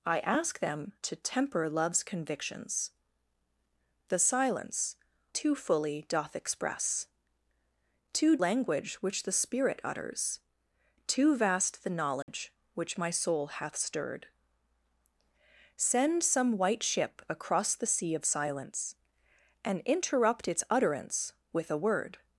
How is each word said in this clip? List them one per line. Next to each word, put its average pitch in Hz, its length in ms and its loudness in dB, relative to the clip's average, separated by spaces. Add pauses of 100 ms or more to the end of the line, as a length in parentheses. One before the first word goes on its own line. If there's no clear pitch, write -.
I 165 140 2
ask 285 400 0
them 151 340 -4 (120)
to 247 120 -6
temper 254 520 -2
love's 160 360 0
convictions - 840 -6 (1160)
The 180 120 0
Silence - 760 0 (360)
too 302 240 2
fully 151 520 0
doth 151 280 -2
express. - 720 -4 (1040)
Too 311 260 6
language 180 640 0
which 190 220 -2
the 190 80 -2
spirit - 500 0
utters; - 560 -6 (680)
Too 294 260 6
vast 190 480 2
the 190 80 -4
knowledge 143 640 -4 (200)
which - 220 -4
my 170 140 0
soul 156 380 0
hath - 280 -8
stirred. 135 520 -6 (1500)
Send 320 460 2
some 247 340 2
white 190 280 2
ship - 440 -2
across 175 460 0
the 233 120 -2
Sea 165 280 0
of 151 100 -4
Silence, 143 680 -4 (680)
And 190 200 -2
interrupt 247 600 2
its 175 240 -2
utterance 190 640 0 (200)
with 165 160 -2
a 151 80 0
word. 185 420 -2 (200)